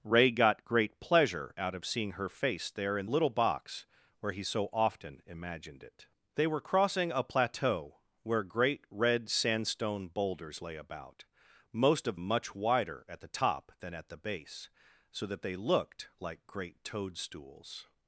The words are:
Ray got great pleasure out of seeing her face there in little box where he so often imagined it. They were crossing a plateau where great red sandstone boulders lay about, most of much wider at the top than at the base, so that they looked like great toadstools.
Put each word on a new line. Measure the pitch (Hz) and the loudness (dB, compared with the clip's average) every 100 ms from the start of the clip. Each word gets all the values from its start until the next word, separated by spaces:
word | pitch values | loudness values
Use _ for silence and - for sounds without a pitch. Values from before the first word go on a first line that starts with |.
Ray | 107 113 127 | 6 6 6
got | 117 113 104 | 8 6 6
great | - 117 107 _ | 0 2 2 _
pleasure | - 170 131 87 67 - | 4 4 4 0 -8 -4
out | 92 | -4
of | 92 | -4
seeing | - 120 104 | -4 -4 -4
her | 95 95 | -4 -8
face | - 139 95 - | -2 -2 -2 -8
there | - 98 101 | -4 -2 -2
in | 98 | 0
little | 147 151 | 0 2
box | 113 113 69 - - - _ _ _ | 2 2 0 -6 -16 -16 _ _ _
where | 104 | -6
he | 95 | -4
so | 95 113 101 | -4 -2 0
often | 110 110 - 78 67 | 2 2 0 -14 -14
imagined | - 85 87 82 78 69 | -14 -10 -8 -8 -12 -16
it. | 62 _ - _ _ | -20 _ -20 _ _
They | - 160 | 0 0
were | 156 | 0
crossing | - 190 196 190 175 | 2 2 4 2 0
a | 135 | -2
plateau | - 135 123 - 135 92 73 _ _ _ | 2 2 2 2 0 0 -4 _ _ _
where | 110 113 | 0 0
great | 95 113 127 143 _ | 0 2 2 0 _
red | 101 117 120 110 | 0 2 2 0
sandstone | - 117 113 107 - 110 104 90 | 0 2 0 -2 -2 -2 -2 -4
boulders | 104 101 82 80 - | -2 -2 -2 -8 -10
lay | 85 | -10
about, | 78 73 78 65 - - _ _ - _ | -10 -10 -12 -12 -20 -20 _ _ -20 _
most | 110 131 160 - | 2 4 4 0
of | 87 | -4
much | 90 117 - | -2 -2 -2
wider | 101 107 123 87 69 - | -4 2 2 0 -8 -14
at | 87 | -16
the | 80 | -12
top | - 127 69 - _ | 0 0 0 -8 _
than | 90 | -10
at | 85 - | -10 -12
the | 82 | -10
base, | 107 92 73 - - _ _ _ _ | -6 -8 -10 -16 -18 _ _ _ _
so | - 101 | -8 -6
that | 98 | -4
they | 101 | -6
looked | 92 113 170 - - - _ | -6 0 0 0 -14 -18 _
like | 90 82 | -10 -10
great | - 101 87 _ | -12 -10 -10 _
toadstools. | - 107 98 90 - 82 69 71 - - - _ | -10 -6 -6 -8 -12 -12 -14 -18 -16 -16 -18 _